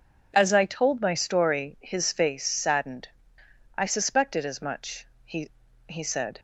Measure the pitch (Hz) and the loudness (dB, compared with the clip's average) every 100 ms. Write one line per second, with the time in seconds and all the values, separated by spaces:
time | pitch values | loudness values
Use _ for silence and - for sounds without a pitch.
0 | _ _ _ 202 190 202 196 - 254 254 | _ _ _ 4 6 4 2 2 2 2
1 | 202 170 - 185 165 143 143 - - 185 | 0 -2 0 2 4 2 -4 -14 -6 -4
2 | 165 - 160 135 - - 160 147 135 127 | -2 2 0 0 -6 -2 0 0 0 -10
3 | - _ _ _ - - _ - 196 214 | -14 _ _ _ -20 -20 _ -6 -4 -2
4 | - 269 277 165 143 135 143 - - - | 0 0 0 -2 -6 -6 -8 -8 -10 -12
5 | - _ - 160 - _ _ _ - 156 | -16 _ -10 -8 -8 _ _ _ -14 -10
6 | 156 143 113 - | -6 -4 -6 -6